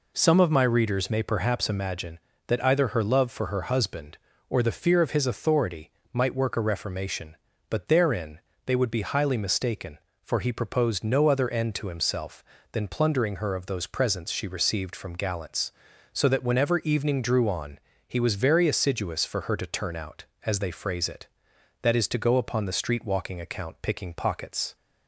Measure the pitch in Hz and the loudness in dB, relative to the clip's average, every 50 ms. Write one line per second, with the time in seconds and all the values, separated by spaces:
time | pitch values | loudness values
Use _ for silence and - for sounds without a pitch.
0 | _ _ _ - - 170 165 185 185 156 156 135 131 123 117 120 113 104 101 98 | _ _ _ 2 4 6 8 6 6 6 6 4 4 6 4 4 4 2 0 -2
1 | 92 - 110 110 107 - 110 95 92 120 123 117 - - 104 98 98 95 92 90 | 0 0 -2 -2 0 0 0 0 2 0 0 0 0 -2 -2 -2 -2 -2 -4 -4
2 | - 85 82 - _ _ _ _ _ - 123 120 - 131 139 135 139 110 - 120 | -6 -10 -10 -14 _ _ _ _ _ -2 0 2 4 2 4 4 2 2 2 0
3 | 104 104 127 135 131 123 - - 104 80 101 95 85 - 127 135 120 - - 82 | 2 4 2 2 2 0 -2 -6 -6 -4 -2 -4 -2 0 0 0 0 -2 -4 -12
4 | 73 76 - _ _ _ _ _ _ _ - 127 113 113 - - - 170 180 175 | -12 -12 -18 _ _ _ _ _ _ _ 0 0 2 0 -2 0 2 2 4 4
5 | 165 - - 151 131 131 113 - - 160 156 147 120 90 85 80 78 _ _ _ | 4 2 2 0 0 0 -4 0 2 2 4 4 2 0 -4 -8 -12 _ _ _
6 | _ _ - 120 127 135 - 131 131 123 - 117 107 107 101 - - 101 92 95 | _ _ -2 0 0 0 0 0 -2 0 0 0 0 0 0 -2 -4 -6 -4 -4
7 | 98 95 - - 85 78 78 _ _ _ _ _ _ _ - 101 - - 156 170 | -4 -4 -6 -8 -10 -12 -16 _ _ _ _ _ _ _ -4 -4 2 4 4 4
8 | 180 156 117 90 80 78 76 - _ _ _ _ _ - 127 127 127 120 123 113 | 4 4 2 0 -2 -6 -12 -16 _ _ _ _ _ 0 2 2 2 0 0 -2
9 | 98 - - 143 147 143 131 110 101 92 - - - 123 110 - - 82 76 - | -2 0 0 0 2 2 0 -2 0 -2 -2 0 0 -2 -2 -4 -8 -12 -12 -14
10 | _ _ _ _ _ - 123 107 90 123 117 - 120 - - 127 120 117 107 - | _ _ _ _ _ -2 -2 0 0 -2 -2 -2 -6 -2 0 0 2 2 0 -2
11 | - 110 120 139 151 156 139 127 127 - 123 117 117 113 101 - - 95 85 85 | -2 0 2 4 4 4 4 2 0 0 0 -2 -2 -2 -4 -4 -6 -6 -4 -2
12 | - - - 87 78 73 - - _ _ - - _ _ - 113 104 95 - - | -4 -2 -2 -4 -6 -8 -12 -18 _ _ -20 -20 _ _ -4 -4 -4 -4 0 0
13 | 156 160 147 135 117 104 101 85 107 101 95 92 92 - 95 90 - - - - | 0 2 2 2 0 0 -2 -2 -2 -2 -2 -4 -4 -4 -4 -4 -4 -6 0 0
14 | 131 113 - 92 82 - - - - 92 90 87 - - - 101 95 90 - - | 0 0 0 -4 -4 -6 -6 -6 -6 -6 -4 -2 0 0 0 -2 -4 -4 -8 -10
15 | - 92 85 85 98 92 90 85 80 - - - - - _ _ _ - - - | -10 -8 -6 -4 -2 -2 -2 -4 -8 -8 -6 -6 -6 -6 _ _ _ -20 -20 -20
16 | _ _ _ - - 135 131 123 127 123 123 123 143 143 175 165 - 160 151 147 | _ _ _ 2 2 2 2 2 2 2 2 2 2 2 2 0 2 0 0 2
17 | 139 151 143 135 117 117 123 127 117 107 92 80 73 73 73 - _ _ _ _ | 2 0 0 0 2 2 2 4 4 2 0 -2 -4 -8 -12 -16 _ _ _ _
18 | _ _ - 120 120 120 104 98 117 135 156 175 175 160 - - - 147 127 - | _ _ -2 0 2 2 2 2 2 4 4 4 4 2 2 2 0 0 0 0
19 | 104 87 80 - - - - 98 - - 110 95 92 - - - 107 90 85 82 | -2 -4 -2 -4 -4 -4 -4 -6 -2 -2 -4 -4 -4 -6 -6 -6 -6 -6 -6 -6
20 | 78 76 - - - _ _ _ - 113 104 95 98 92 85 - - 98 90 87 | -8 -10 -12 -18 -20 _ _ _ -4 -2 -2 0 -2 -4 -6 -6 -6 -4 -4 -2
21 | 85 - - - - _ _ _ _ _ _ _ _ _ _ _ - 120 117 123 | -4 -6 -6 -10 -16 _ _ _ _ _ _ _ _ _ _ _ 0 2 4 4
22 | 113 - - 117 - 120 123 127 120 - - 113 104 95 92 - - - 120 117 | 2 0 -2 0 2 4 2 2 0 0 -2 -2 -2 0 -2 -2 0 0 -2 -2
23 | - 107 95 95 - - 92 87 85 - - - 87 80 - _ - - 104 - | 0 0 -2 -2 -2 -4 -8 -8 -8 -8 -8 -8 -8 -8 -10 _ -4 -4 -4 -4
24 | 95 90 85 - - 107 87 - - - - - - - - _ _ _ _ _ | -6 -8 -8 -2 -2 -2 -2 -2 -10 -8 -6 -6 -6 -6 -10 _ _ _ _ _
25 | _ | _